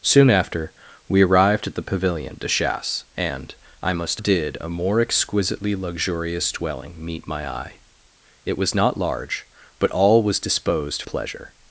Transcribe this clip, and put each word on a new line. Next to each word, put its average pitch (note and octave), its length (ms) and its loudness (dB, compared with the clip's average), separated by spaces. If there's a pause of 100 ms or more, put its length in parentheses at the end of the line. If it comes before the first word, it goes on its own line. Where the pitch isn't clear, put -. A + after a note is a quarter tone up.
Soon C#3 280 8
after, F2 440 0 (340)
we G2 140 4
arrived F#2+ 460 6
at - 80 -8
the F#2 60 -4
pavilion E2+ 580 -2
de - 80 -6
chasse; - 580 -4 (100)
and, C#2 380 -6 (300)
I F2 100 0
must E2+ 280 -4
did F2 440 0
a E2+ 100 -6
more F#2 300 0
exquisitely G#2 760 0
luxurious E2+ 760 -4
dwelling D2 460 -6
meet E2 300 -8
my D2+ 200 -6
eye. B1 320 -10 (640)
It F#2+ 120 -2
was F#2 160 -2
not G2+ 240 2
large, C#2+ 480 -6 (340)
but - 100 2
all G#2 320 6
was G#2 180 0
disposed - 680 -2
pleasure. - 460 -8 (180)